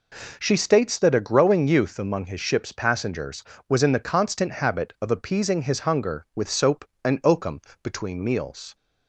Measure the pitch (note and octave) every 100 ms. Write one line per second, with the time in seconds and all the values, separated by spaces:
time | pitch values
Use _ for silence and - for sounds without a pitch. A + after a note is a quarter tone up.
0 | _ - - - - G3 - G#3+ A#3 -
1 | F3+ C3 G#2 A#2+ F3+ G3 C#3 D#3+ G2 -
2 | G2+ G2 F2+ F#2 - B2 - - A#2 A#2
3 | G#2 E2 C#2 - - - _ C3 C#3+ B2
4 | - F3 G#3 - F3+ - C3+ F2 E2 -
5 | G#2+ A2+ - F#3+ G3 F3+ C3+ C3+ D#3+ D#3
6 | G2+ D#2 - - G2+ - C3+ D3+ - _
7 | B2+ C3+ - E3 F2+ D2 _ _ A2+ -
8 | G2+ F2+ G#2 A#2+ C2+ - - - _ _